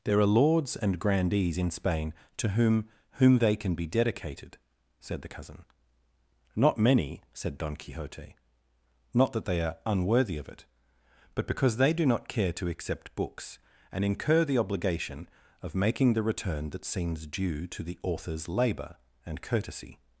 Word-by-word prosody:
"There 105 0 +3
are 105 +1 +5
lords 150 +1 +4
and 100 -5 -1
grandees 95 -2 +1
in 90 -1 0
Spain 80 -2 -2 0.2
to 110 - 0
whom 110 +1 +3 0.3
whom 130 -1 +8
they 110 -3 +4
can 100 -5 -2
be 85 0 -4
dedicated," 85 - -2 0.4
said - - -7
the - - -13
cousin. - - -15 0.9
"Not - - +4
many," 115 - +3
said 70 - -6
Don 75 -2 -4
Quixote; - - -11 0.8
"not 130 +2 +5
that 115 - -3
they 90 -4 0
are 80 0 -3
unworthy 105 -1 +2
of 75 - -10
it, - - -18 0.7
but - - -2
because 125 -4 +1
they 135 +5 +5
do 165 -2 +1
not 120 -2 +1
care 100 -7 0
to 90 +1 -4
accept 85 -1 -6
books - - -6 0.3
and 95 - -2
incur 155 +11 +3
the 140 -5 +1
obligation 100 -6 -2 0.3
of - - -9
making 115 +6 +3
the 110 -1 0
return 80 -9 -3
that - - -9
seems 85 -3 -3
due 85 +1 -3
to 85 - -8
the 85 +2 -9
author's 80 -2 -5
labour 115 +4 -1 0.3
and - - -9
courtesy. - - -4
100 Hz, 165 wpm, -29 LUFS, 85-115 Hz, 0.9 s, whom